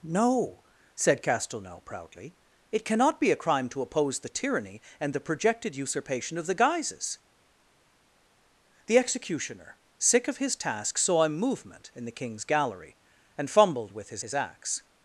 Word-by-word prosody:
"No," 230 +9 +1 0.3
said - - +3
Castelnau, - - -3
proudly, - - -15 0.4
"it 220 0 -2
cannot 260 +9 +3
be 305 - +4
a - - +5
crime 135 -6 0
to 135 +3 -6
oppose 140 0 -1
the - - -11
tyranny 110 - -3 0.2
and 145 -2 -3
the 145 - -2
projected 220 - -1
usurpation 135 +2 -4
of 170 - -5
the 190 - 0
Guises." 290 - +1 1.7
The 230 +2 +7
executioner, 255 0 -2 0.2
sick 245 +2 +6
of 290 - -3
his 270 -2 0
task, 105 +1 -3
saw 170 -5 +5
a 160 - +3
movement 225 - -5
in 120 - -12
the 115 - -9
king's 110 -3 -8
gallery, 150 -1 -1 0.4
and 145 -1 -4
fumbled 125 - +5
with 110 - -13
his - - -7
his - - -7
axe. - - -3
165 Hz, 155 wpm, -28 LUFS, -, 1.7 s, The